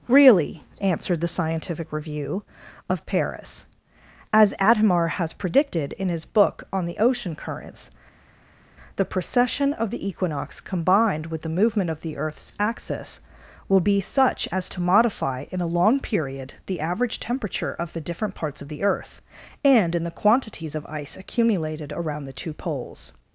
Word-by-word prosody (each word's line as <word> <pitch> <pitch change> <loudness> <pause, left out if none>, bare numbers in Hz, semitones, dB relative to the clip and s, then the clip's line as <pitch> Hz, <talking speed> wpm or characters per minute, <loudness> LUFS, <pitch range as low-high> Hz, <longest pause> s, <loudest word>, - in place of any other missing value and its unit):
"Really," 240 - +7 0.2
answered 180 -3 0
the 170 - +1
Scientific 165 -1 -3
Review, 150 +3 -4 0.5
of - - -1
Paris. - - -3 0.7
"As 215 -1 +7
Adhemar 195 -5 +5
has 165 -2 -2
predicted 180 - 0
in 190 -1 -2
his 165 -2 -3
book 210 - +3
on 190 -3 0
the 170 - -7
ocean 230 -7 +1
currents, - - -8 1.1
the 195 - +2
precession 245 +8 +1
of 225 -5 -2
the 200 - -4
equinox, 180 -6 -3
combined 185 -2 +2
with 160 -1 -5
the 160 0 -4
movement 205 -3 +2
of 160 -1 -5
the 160 -3 -6
earth's 155 +1 -5
axis, 220 +3 -3 0.5
will 195 -1 +6
be 200 +2 +2
such 265 +6 +2
as 185 +1 -1
to 180 - -5
modify 180 - +2
in 185 - -2
a 175 - 0
long 180 +10 +3
period 135 - -3
the 185 -4 -3
average 180 +10 -1
temperature 240 -5 -2
of 170 -1 -5
the 165 - -5
different 180 +5 -4
parts 150 -3 -5
of 140 - -10
the 150 +2 -7
earth 200 - -1 0.4
and 225 -12 +5
in 170 - +1
the 170 - -3
quantities 210 - +1
of 155 - -4
ice 150 0 -6
accumulated 165 -8 -1
around 150 -2 -4
the 135 - -8
two 145 +5 -5
poles." 150 -5 -6
175 Hz, 160 wpm, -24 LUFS, 155-210 Hz, 1.1 s, Really